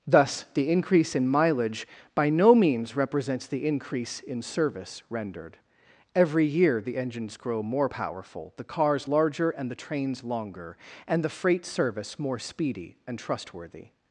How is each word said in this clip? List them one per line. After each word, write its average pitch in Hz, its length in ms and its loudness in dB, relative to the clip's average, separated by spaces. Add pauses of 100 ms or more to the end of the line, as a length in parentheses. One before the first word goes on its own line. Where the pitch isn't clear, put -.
Thus 139 460 4
the 139 160 0
increase 175 460 4
in 127 120 2
mileage 131 600 0 (280)
by 147 140 4
no 185 260 8
means 135 400 2
represents 135 520 -2
the 135 180 -4
increase 135 540 -4
in 123 220 -8
service 131 720 -4
rendered: 90 480 -8 (560)
every 160 320 6
year 147 340 4
the 120 160 -6
engines 120 400 -6
grow 113 240 -4
more 127 260 0
powerful, 90 720 -8
the 123 80 -12
cars 147 460 0
larger 156 420 2
and 135 220 -4
the 120 100 -10
trains 135 420 -4
longer, 101 540 -8 (300)
and 165 180 0
the 156 60 -2
freight 180 340 2
service 107 540 -2
more 131 200 -2
speedy 104 680 -6
and 120 120 -8
trustworthy. 85 680 -8 (240)